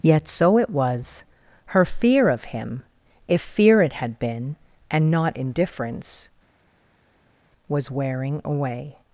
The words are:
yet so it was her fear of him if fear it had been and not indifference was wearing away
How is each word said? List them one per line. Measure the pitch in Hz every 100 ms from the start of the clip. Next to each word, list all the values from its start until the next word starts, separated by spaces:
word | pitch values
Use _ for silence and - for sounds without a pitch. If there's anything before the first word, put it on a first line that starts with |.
yet | 160 156 -
so | - 170 220
it | 233
was | 147 127 123 127 - - _ _ _ -
her | 190
fear | 180 - 233 269 214
of | 120
him | - 117 117 127 - _ _ _ -
if | 170
fear | - - 214 220
it | 160
had | - 120 113
been | 117 117 127 151 _ _ _
and | 156 156
not | 165 160 -
indifference | 131 123 185 - 117 - - - - _ _ _ _ _ _ _ _ _ _ _ _ _ _
was | 147 135
wearing | 135 135 131 135 151
away | - 143 135 120 143 - _